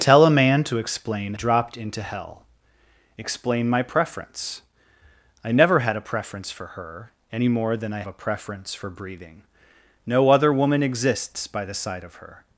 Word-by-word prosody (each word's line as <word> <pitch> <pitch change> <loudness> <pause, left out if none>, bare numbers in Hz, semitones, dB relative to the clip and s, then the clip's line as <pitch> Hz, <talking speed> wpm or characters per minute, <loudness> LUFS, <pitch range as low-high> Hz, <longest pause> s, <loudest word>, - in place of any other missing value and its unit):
Tell 140 +4 +9
a 165 - +6
man 135 0 +5
to 120 -6 -3
explain 105 -2 -5
dropped 115 +2 0
into 110 -1 -9
hell! - - -11 0.7
Explain 120 -1 -3
my 125 +1 +2
preference! 125 - -4 0.8
I 115 - -6
never 160 +6 +6
had 110 -4 -1
a 110 - -6
preference 100 -3 -7
for - - -13
her, 95 +6 -14 0.2
any 120 +2 0
more 115 -1 0
than 110 -1 -7
I 105 - -7
a 95 - -11
preference 105 0 -7
for 100 - -10
breathing. 90 -3 -15 0.6
No 130 +3 +3
other 145 +2 +7
woman 140 +1 +2
exists 125 -3 -1
by 105 -2 -7
the 100 - -11
side 90 -2 -6
of 85 - -19
her. - - -20
115 Hz, 165 wpm, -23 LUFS, 100-130 Hz, 0.8 s, Tell